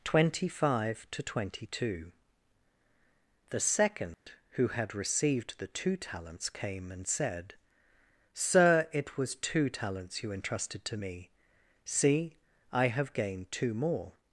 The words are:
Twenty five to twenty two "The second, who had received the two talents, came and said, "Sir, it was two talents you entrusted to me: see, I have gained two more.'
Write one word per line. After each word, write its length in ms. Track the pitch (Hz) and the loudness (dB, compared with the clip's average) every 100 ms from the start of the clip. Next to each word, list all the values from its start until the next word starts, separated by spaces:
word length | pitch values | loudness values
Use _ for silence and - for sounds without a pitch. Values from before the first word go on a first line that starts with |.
Twenty 640 | - 160 160 - 175 - 151 | 4 4 4 2 -4 2 2
five 420 | 120 110 110 - | 4 0 -2 -8
to 120 | - | -8
twenty 580 | - - 98 - 110 - | -4 -4 -4 -6 -10 -4
two 300 | 120 87 82 _ _ _ _ _ _ _ _ _ _ _ _ _ _ | -2 -2 -8 _ _ _ _ _ _ _ _ _ _ _ _ _ _
"The 80 | 117 | -2
second, 720 | - - 208 - 87 82 - - _ | 0 4 2 2 -8 -8 -18 -20 _
who 140 | - 120 | 0 2
had 260 | - 107 | 2 -4
received 640 | 101 95 - 151 131 - - | -4 -2 2 2 2 -2 -10
the 80 | 95 | -8
two 280 | - 185 | -2 -2
talents, 540 | 185 - 90 82 82 - | -2 -6 -10 -10 -8 -8
came 420 | - 104 95 92 | -6 -6 -6 -8
and 160 | 92 92 | -8 -4
said, 460 | - 139 87 95 - _ _ _ _ _ _ _ | -2 -2 -2 -10 -20 _ _ _ _ _ _ _
"Sir, 560 | - - 185 175 165 156 | -4 4 8 8 6 4
it 240 | 147 - - | -2 -4 -4
was 180 | 127 | -4
two 340 | - - 165 135 | -2 0 2 2
talents 520 | - 107 95 92 - | 0 -4 -4 -6 -8
you 120 | 110 | -6
entrusted 500 | 98 - 110 - 101 | -6 -4 -4 -4 -6
to 120 | - | -6
me: 360 | 107 98 90 90 _ _ _ _ _ | -6 -6 -8 -14 _ _ _ _ _
see, 520 | - - 143 147 165 _ _ _ _ | -4 4 4 4 0 _ _ _ _
I 160 | 123 127 | 2 2
have 260 | 117 139 | 2 -2
gained 380 | - 101 95 90 | -2 -2 -4 -8
two 220 | - 127 | -2 -2
more.' 400 | 110 160 135 87 _ _ | 0 -2 -2 -6 _ _